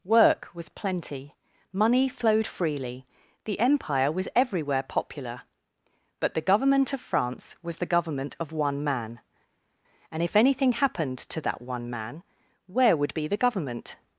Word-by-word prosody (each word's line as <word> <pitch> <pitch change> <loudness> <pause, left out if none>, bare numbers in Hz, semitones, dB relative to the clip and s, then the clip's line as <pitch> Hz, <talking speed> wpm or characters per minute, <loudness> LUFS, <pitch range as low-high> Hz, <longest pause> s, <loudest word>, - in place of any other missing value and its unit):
Work 225 +3 +5
was 170 -1 -5
plenty; 150 -8 -5 0.4
money 235 +7 +3
flowed 220 -3 +2
freely; 135 -6 -4 0.4
the 210 -2 -3
empire 150 - +2
was 185 +4 -1
everywhere 170 - +2
popular. 135 - -5 0.8
But - - 0
the 160 - -1
government 270 - +4
of 275 - -2
France 125 - -2
was 170 -1 -3
the 180 0 -3
government 155 -5 0
of 165 -3 -5
one 145 -2 -1
man; 120 -5 -3 0.9
and 160 +1 -2
if 170 - -3
anything 260 +4 +5
happened 175 - -1
to 160 - -1
that - - -3
one 120 -1 -6
man, 120 +8 -7 0.4
where 225 -1 +4
would 145 0 -2
be 155 -2 -2
the 200 - 0
government? 190 - -1
170 Hz, 150 wpm, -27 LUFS, 140-225 Hz, 0.9 s, Work